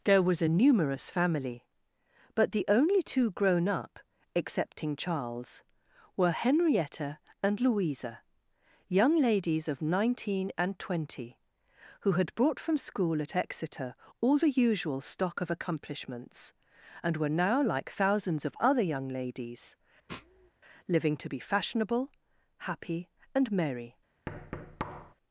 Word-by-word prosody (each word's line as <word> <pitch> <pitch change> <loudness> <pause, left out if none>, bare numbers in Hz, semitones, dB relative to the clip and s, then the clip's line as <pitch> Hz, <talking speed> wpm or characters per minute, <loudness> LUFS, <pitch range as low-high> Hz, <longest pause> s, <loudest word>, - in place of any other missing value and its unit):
There 195 -2 +7
was 180 -2 +2
a 160 - +4
numerous 165 - +4
family; 150 -9 -1 0.7
but 220 - +3
the 210 -3 0
only 320 - +5
two 255 - +1
grown 180 -1 +3
up, 200 -4 -3 0.3
excepting 150 -2 -2
Charles, 125 -7 -5 0.5
were 180 -2 +4
Henrietta 165 - +1 0.2
and 205 +2 +2
Louisa, 155 - 0 0.7
young 235 - +5
ladies 180 - +2
of 145 -2 -3
nineteen 195 +2 0
and 180 +2 -1
twenty, 150 -9 -5 0.6
who 195 - +2
had 180 -2 0
brought 280 +7 +2
from 320 -2 0
school 165 - -1
at 150 - -7
Exeter 145 -8 -4 0.3
all 275 +5 +5
the 310 -1 +4
usual 200 - +2
stock 180 +4 -3
of 175 - -3
accomplishments, 150 -7 -6 0.5
and 170 -2 0
were 155 0 0
now 205 +11 +3
like 245 - 0
thousands 195 -6 +1
of 150 - -4
other 250 -3 +4
young 135 -5 -3
ladies, 125 -2 -7 1.1
living 160 -3 +2
to - - -5
be 135 - -6
fashionable, 225 - 0 0.6
happy, 170 0 -6 0.2
and 270 -3 +3
merry. 130 - -2
180 Hz, 125 wpm, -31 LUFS, 150-215 Hz, 1.1 s, There